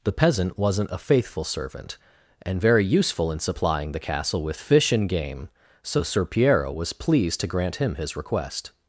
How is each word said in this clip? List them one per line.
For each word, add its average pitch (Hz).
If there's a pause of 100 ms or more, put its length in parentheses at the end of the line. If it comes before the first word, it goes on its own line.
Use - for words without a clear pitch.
The 104
peasant 98
wasn't 101
a 87
faithful -
servant, - (440)
and 92
very 110
useful 95
in 80
supplying 78
the 76
castle 78
with 78
fish -
and 110
game, 71 (340)
so -
Ser 95
Piero 110
was 80
pleased 120
to 98
grant 90
him 107
his 78
request. 76 (160)